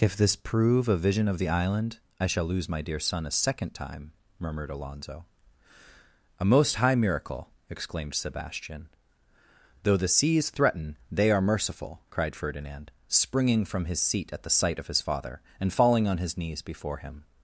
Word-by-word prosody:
"If 105 Hz, -3 st, +2 dB
this 105 Hz, -2 st, +4 dB
prove 120 Hz, +3 st, +2 dB
a 105 Hz, -, +4 dB
vision 100 Hz, +5 st, +1 dB
of 95 Hz, -3 st, -1 dB
the -, -, -2 dB
island, 100 Hz, +7 st, -1 dB, 0.2 s
I 95 Hz, -, 0 dB
shall 90 Hz, -2 st, 0 dB
lose 90 Hz, 0 st, -3 dB
my 80 Hz, -3 st, -4 dB
dear 75 Hz, 0 st, -6 dB
son 85 Hz, -3 st, -2 dB
a -, -, -10 dB
second -, -, 0 dB
time," 75 Hz, 0 st, -12 dB, 0.2 s
murmured 75 Hz, -3 st, -7 dB
Alonso. 70 Hz, +3 st, -11 dB, 1.1 s
"A -, -, -4 dB
most 135 Hz, +9 st, +5 dB
high 125 Hz, +4 st, +4 dB
miracle!" 110 Hz, -8 st, -2 dB, 0.2 s
exclaimed 75 Hz, -4 st, -8 dB
Sebastian. 80 Hz, 0 st, -6 dB, 0.9 s
"Though 100 Hz, -1 st, +4 dB
the 90 Hz, 0 st, -1 dB
seas 155 Hz, -, +5 dB
threaten, 80 Hz, -, 0 dB, 0.2 s
they 105 Hz, +2 st, +3 dB
are 100 Hz, -2 st, +4 dB
merciful," 105 Hz, +1 st, -2 dB
cried -, -, -3 dB
Ferdinand, 70 Hz, +1 st, -9 dB, 0.2 s
springing 125 Hz, -5 st, +3 dB
from 90 Hz, -1 st, -4 dB
his 85 Hz, -1 st, -2 dB
seat -, -, 0 dB
at -, -, -9 dB
the -, -, +4 dB
sight -, -, +2 dB
of -, -, -9 dB
his -, -, +2 dB
father, 60 Hz, +1 st, -6 dB, 0.2 s
and 95 Hz, 0 st, 0 dB
falling 115 Hz, +1 st, +4 dB
on 95 Hz, -, 0 dB
his 85 Hz, -1 st, -5 dB
knees 80 Hz, -3 st, -6 dB
before -, -, -8 dB
him. 75 Hz, 0 st, -15 dB
90 Hz, 175 wpm, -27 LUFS, 80-110 Hz, 1.1 s, most